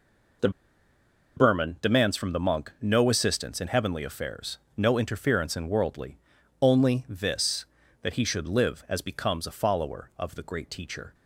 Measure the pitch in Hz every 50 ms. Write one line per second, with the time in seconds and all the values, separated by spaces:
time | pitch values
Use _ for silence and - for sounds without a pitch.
0 | _ _ _ _ _ _ _ _ - 101 95 _ _ _ _ _ _ _ _ _
1 | _ _ _ _ _ _ _ - 135 117 98 85 80 80 85 - - 107 113 131
2 | 117 104 90 - - 95 85 85 87 92 82 78 71 - - _ - 104 107 120
3 | 123 123 117 - - 101 - - - 62 - - 92 - - 127 110 101 85 78
4 | 71 67 - - - 67 53 - - - - _ _ _ _ - 104 117 123 120
5 | 117 - 113 - - 143 120 95 80 80 - 90 82 82 98 110 95 78 - 76
6 | 65 67 - _ _ _ _ _ _ _ _ _ - 131 131 131 135 131 123 127
7 | 127 - 104 90 101 92 67 - - - - - - _ _ _ _ _ _ _
8 | - 110 - - 117 - - 98 76 82 92 123 117 82 62 - - - 92 85
9 | - 95 - - - 110 90 82 80 82 - - - 107 98 87 78 71 64 -
10 | - _ _ - 90 87 - - 82 - 90 82 - _ - - 87 - - 73
11 | - - _ _ _